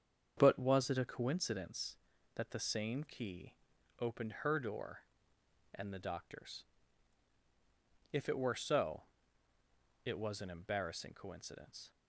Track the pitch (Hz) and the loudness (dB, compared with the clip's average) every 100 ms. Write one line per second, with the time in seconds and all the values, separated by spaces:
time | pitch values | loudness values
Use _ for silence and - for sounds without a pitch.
0 | _ _ _ - 139 - 127 135 - 127 | _ _ _ 8 8 8 4 4 4 0
1 | 123 - 123 175 - 98 85 - - - | 0 0 0 0 0 -2 -4 -8 -8 -10
2 | _ _ _ - 113 110 - 110 107 127 | _ _ _ -6 -4 -2 -2 0 0 -2
3 | 156 - 107 90 - - _ _ _ - | -4 -4 -4 -4 -10 -18 _ _ _ -2
4 | 120 - 113 - 147 151 120 107 - - | -2 -2 -6 -2 0 0 0 -4 -6 -10
5 | - _ _ _ _ _ _ - 101 95 | -18 _ _ _ _ _ _ -8 -6 -4
6 | 95 87 - - - - - _ _ _ | -4 -6 -8 -14 -12 -14 -14 _ _ _
7 | _ _ _ _ _ _ _ _ _ - | _ _ _ _ _ _ _ _ _ -20
8 | _ 143 143 139 127 113 - 143 82 76 | _ -2 0 0 0 0 2 4 4 -2
9 | - _ _ _ _ _ _ _ _ _ | -12 _ _ _ _ _ _ _ _ _
10 | - 92 107 101 95 85 90 101 85 - | -6 -2 -2 -4 -6 -8 -2 0 0 -4
11 | - - 98 85 - - - - - _ | -10 -12 -12 -10 -12 -12 -14 -16 -18 _